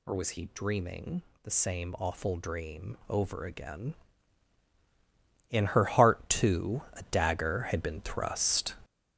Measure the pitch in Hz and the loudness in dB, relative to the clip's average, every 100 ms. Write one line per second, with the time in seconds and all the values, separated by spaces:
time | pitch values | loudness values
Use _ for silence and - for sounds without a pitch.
0 | - 98 85 - - - 98 104 87 87 | -2 -4 -4 -6 -10 -6 -2 -2 -4 -8
1 | - 175 - _ - - - 90 87 90 | -6 -6 -8 _ -4 -2 -2 -2 -6 -4
2 | 92 - 101 87 85 85 80 78 95 113 | -4 -2 -4 -2 -4 -6 -6 -10 -10 -12
3 | - 104 95 95 90 - - 78 127 - | -2 -2 -2 -4 -8 -8 -10 -8 -8 -10
4 | - _ _ _ _ _ _ _ _ _ | -18 _ _ _ _ _ _ _ _ _
5 | _ _ _ _ _ 113 101 117 101 - | _ _ _ _ _ 0 4 4 4 8
6 | 117 - - - 110 87 92 127 - - | 8 8 0 2 4 4 0 -6 -8 -16
7 | 92 98 82 82 80 90 120 85 80 78 | -2 2 2 2 0 -2 -2 -2 -2 -6
8 | - - - - - - - - - _ | -6 -4 -4 -2 0 0 -4 -10 -20 _
9 | _ | _